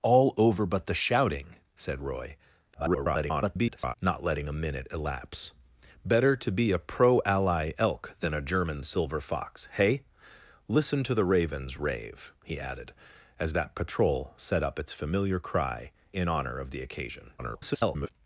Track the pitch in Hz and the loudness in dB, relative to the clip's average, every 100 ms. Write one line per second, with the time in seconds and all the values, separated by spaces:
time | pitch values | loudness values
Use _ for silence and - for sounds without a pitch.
0 | 110 127 135 - 113 101 101 98 - 82 | 6 6 6 6 4 4 0 0 0 0
1 | - 123 120 71 69 - _ - - 67 | 2 2 2 -2 -8 -20 _ -8 -6 -4
2 | 69 64 64 73 _ _ _ - - 87 | -4 -6 -8 -14 _ _ _ -6 0 0
3 | 82 78 76 76 - 90 117 - 62 - | 0 -2 -2 -2 -2 0 -2 -2 -6 -2
4 | 92 78 82 76 73 76 80 67 65 82 | -2 0 -2 -2 -4 -4 -4 -6 -6 -4
5 | 73 65 - - - - _ _ - - | -4 -6 -8 -10 -10 -12 _ _ -20 -12
6 | - 117 135 131 - 95 117 90 - - | 2 4 4 2 0 2 2 2 -2 6
7 | 123 123 - 98 95 85 78 - 98 76 | 6 8 4 2 4 2 -2 0 0 0
8 | - - 85 76 71 92 85 73 71 95 | -10 -6 -2 -2 0 0 0 -2 -2 -2
9 | 76 76 - 73 - - - - 101 135 | 0 -4 -4 -6 -6 -8 -6 2 2 2
10 | _ _ - - - - - 113 151 143 | _ _ -20 -20 -20 -20 0 2 2 0
11 | 131 110 90 92 85 73 65 65 73 60 | 0 2 4 4 2 -4 -8 -4 -4 -4
12 | 53 - - _ - 73 65 65 60 - | -10 -16 -20 _ -10 -8 -8 -10 -14 -20
13 | - - - _ 82 80 - - 82 - | -20 -20 -20 _ -2 -2 -4 -6 -4 2
14 | 95 65 - - - 90 73 - 73 - | 2 2 -4 -8 -2 0 0 -4 -8 -6
15 | 76 95 98 92 - 90 67 57 60 _ | -2 -2 0 -2 -2 -2 -2 -6 -12 _
16 | _ 92 85 78 65 67 65 67 65 - | _ -4 -2 -2 -4 -8 -8 -8 -10 -8
17 | 62 - 57 - 58 55 - - 104 67 | -10 -12 -16 -12 -10 -6 -4 0 0 0
18 | 69 _ | -6 _